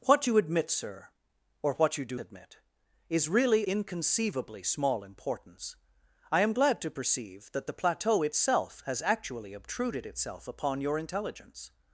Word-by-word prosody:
"What 280 +1 +7
you 240 -4 +3
admit, 165 -5 +3
sir, - - -3 0.5
or 145 -2 0
what 155 +2 +3
you 140 - -3
do 125 0 -7
admit, - - -15 0.5
is 165 -2 +2
really 220 -1 +4
inconceivably 190 - -1
small 135 - +1
importance. 100 0 -8 0.5
I 165 +5 +5
am 215 +1 +4
glad 260 0 +3
to 160 - -3
perceive 110 -8 -2
that 135 - -4
the - - -5
plateau 185 +3 +2
itself 150 - +2
has 130 -3 -2
actually 125 - -2
obtruded 245 - -4
itself 435 - -5
upon 140 -1 -3
your 145 +2 0
intelligence." 185 +6 -7
160 Hz, 150 wpm, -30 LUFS, 135-215 Hz, 0.5 s, What